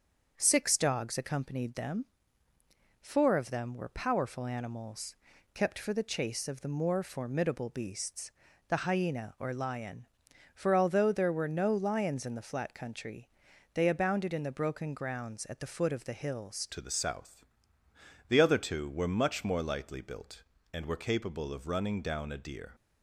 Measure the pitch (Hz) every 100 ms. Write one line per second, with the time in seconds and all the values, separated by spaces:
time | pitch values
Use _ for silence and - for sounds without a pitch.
0 | _ _ _ _ - 285 - - 151 127
1 | 117 - - 143 131 131 120 120 120 190
2 | 269 _ _ _ _ _ _ _ _ _
3 | - 285 285 175 120 123 120 123 117 -
4 | 247 233 127 - 123 123 120 117 113 110
5 | - - _ - _ - 208 - - 214
6 | 220 - 120 120 - 131 143 147 165 185
7 | 180 - 123 139 175 131 120 - 107 95
8 | - - - _ _ _ _ 165 180 185
9 | 175 127 107 - 127 127 131 123 107 113
10 | 123 _ _ - - - 196 190 185 190
11 | 214 196 180 160 156 160 202 208 196 220
12 | 196 139 123 117 - 139 117 - 120 110
13 | 113 113 - _ _ - _ - 170 165
14 | 185 196 185 165 143 131 156 151 156 139
15 | 131 127 117 110 - 127 139 - 170 131
16 | - 113 147 123 98 - - - 64 -
17 | 82 53 - - _ _ _ _ _ _
18 | - - _ 127 160 135 - 78 71 73
19 | 87 98 143 - 101 87 80 71 - 67
20 | 65 57 - - _ _ _ 85 78 82
21 | - 117 101 80 71 69 73 90 104 101
22 | 82 76 73 71 73 58 50 - _ _